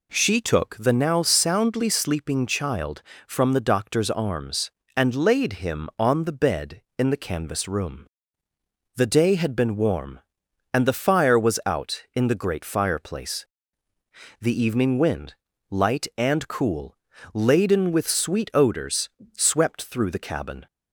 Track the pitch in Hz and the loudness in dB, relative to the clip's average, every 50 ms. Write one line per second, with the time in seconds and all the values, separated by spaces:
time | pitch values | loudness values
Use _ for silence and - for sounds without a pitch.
0 | _ _ - - - - 214 240 - - - 87 90 _ - - 107 123 120 123 | _ _ -4 -2 0 2 0 0 2 2 2 2 2 _ -10 -2 0 2 2 4
1 | 139 160 170 170 165 - - - - 165 175 202 226 233 220 226 226 220 - - | 2 2 2 0 2 2 2 2 2 2 2 2 0 0 0 -2 -2 -2 -2 -2
2 | - 147 143 147 _ - 139 135 127 117 - - 143 143 123 87 76 73 78 - | 0 -2 -2 -2 _ -2 -2 -2 0 -2 -2 -4 -2 -4 -4 -4 -4 -6 -6 -10
3 | _ - - - - _ - - 131 131 131 131 113 123 107 98 101 _ - 117 | _ -20 -20 -20 -18 _ 0 2 2 4 2 2 2 2 0 0 0 _ -2 -2
4 | 107 - - 107 110 104 90 76 69 69 - - - - _ _ _ _ _ 131 | 0 0 -2 -2 -2 -2 -2 -4 -6 -6 -6 -6 -6 -6 _ _ _ _ _ 0
5 | 131 127 117 135 160 208 240 277 262 156 101 85 90 87 78 76 78 78 _ - | 0 0 0 2 2 2 2 2 0 -4 -6 -6 -6 -6 -4 -4 -8 -10 _ 0
6 | 110 120 139 160 165 170 147 131 147 135 95 76 76 76 82 - _ _ _ - | 2 2 2 2 -2 -4 -2 0 0 0 2 -2 -6 -10 -14 -20 _ _ _ 0
7 | 127 131 143 - - - 92 82 80 76 82 - - 92 95 101 95 80 65 65 | 0 0 0 -2 -4 -6 -6 -4 -4 -6 -6 -6 -6 -4 -4 -4 -4 -4 -8 -14
8 | 69 _ _ _ _ _ _ _ _ _ _ _ _ _ _ _ _ _ _ - | -20 _ _ _ _ _ _ _ _ _ _ _ _ _ _ _ _ _ _ 0
9 | 127 110 - 151 165 190 202 170 170 147 123 110 123 117 104 101 107 107 95 80 | 0 4 4 4 4 4 2 2 0 -2 0 0 0 0 0 0 0 0 0 0
10 | 67 69 64 - _ _ _ _ _ _ _ _ _ _ - 127 127 131 127 - | -4 -10 -14 -18 _ _ _ _ _ _ _ _ _ _ 0 2 2 2 0 0
11 | - 202 190 185 156 131 123 117 110 113 107 - - 98 87 73 65 - - - | 0 2 2 4 4 4 4 6 4 2 0 0 -2 -2 -4 -4 -4 -8 -12 -12
12 | - _ _ 123 127 117 120 90 - 92 80 76 - - - 107 101 95 82 76 | -12 _ _ 0 0 0 0 -2 -2 -4 -4 -4 -8 -4 -2 0 0 0 0 -2
13 | _ - 73 69 62 - - - - _ _ _ _ _ _ _ _ _ _ _ | _ -10 -12 -10 -8 -8 -10 -10 -10 _ _ _ _ _ _ _ _ _ _ _
14 | _ _ _ - - - - _ 110 120 - - 120 113 107 123 131 131 127 123 | _ _ _ -20 -20 -20 -18 _ -2 -2 0 0 0 0 2 2 2 2 2 2
15 | 160 165 104 71 73 - - _ _ _ _ _ _ _ 98 95 98 104 127 147 | 2 2 0 -2 -8 -16 -18 _ _ _ _ _ _ _ 0 2 2 2 2 -2
16 | - - _ - 117 131 147 156 - _ - - 143 113 82 73 69 - _ _ | -6 -10 _ -2 0 0 0 0 -2 _ -4 -2 -2 -2 -2 -4 -8 -12 _ _
17 | _ _ _ - - - - 107 107 120 143 170 202 190 196 196 190 180 165 165 | _ _ _ -20 -20 -8 -4 0 4 4 6 4 6 4 2 2 2 2 0 0
18 | - - - - - - 175 214 220 - - 139 147 117 87 80 67 69 - - | 0 0 -2 -2 -2 0 -2 -2 -2 0 2 4 4 4 2 -2 -6 -4 -4 -6
19 | - - _ _ - _ _ - - - - 147 160 - _ - - - - 127 | -6 -6 _ _ -20 _ _ 0 0 0 2 2 0 0 _ -10 -18 -8 -2 -2
20 | 110 90 80 98 - - 82 73 69 71 67 67 - _ _ _ _ _ | -2 0 -2 -6 -6 -6 -8 -8 -8 -8 -12 -12 -16 _ _ _ _ _